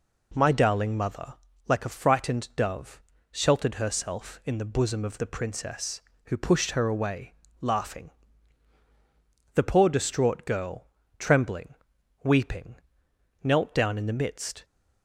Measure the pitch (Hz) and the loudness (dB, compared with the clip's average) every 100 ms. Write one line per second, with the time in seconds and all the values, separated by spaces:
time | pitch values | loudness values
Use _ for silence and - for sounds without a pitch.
0 | _ _ _ 135 143 135 117 104 104 110 | _ _ _ 2 2 4 4 4 0 -2
1 | 101 - 50 - _ _ - 123 120 - | -4 -6 -16 -18 _ _ -2 -2 -2 0
2 | - 135 - 123 - - 104 95 - - | 2 2 0 -4 -4 -2 -2 -2 -12 -20
3 | _ _ _ - - 143 135 - 110 - | _ _ _ -2 2 2 0 -2 -4 -4
4 | - 85 - - - 117 107 117 117 110 | -6 -8 -10 -12 -6 -6 -2 0 0 0
5 | 107 - 117 - 113 107 95 - - - | -6 -6 -8 -4 -6 -6 -10 -8 -10 -10
6 | _ _ - 120 - 175 - 131 113 110 | _ _ -6 -6 2 2 2 -2 -2 -2
7 | 107 101 120 _ _ _ 120 110 - - | -4 -6 -14 _ _ _ -2 -2 -2 -14
8 | - _ _ _ _ _ _ _ _ _ | -18 _ _ _ _ _ _ _ _ _
9 | _ _ _ _ _ - - 180 190 139 | _ _ _ _ _ 0 4 4 6 4
10 | - - 123 - - 101 92 87 _ _ | -2 0 0 0 -4 -4 -4 -10 _ _
11 | _ _ - 139 117 87 - - _ _ | _ _ 4 4 4 -6 -12 -20 _ _
12 | _ _ 135 139 - 92 - - _ _ | _ _ 4 4 2 -10 -12 -20 _ _
13 | _ _ _ _ 135 147 - - 107 104 | _ _ _ _ 0 2 2 0 0 0
14 | 107 117 139 - - - _ _ _ _ | -2 -2 -4 -6 -12 -12 _ _ _ _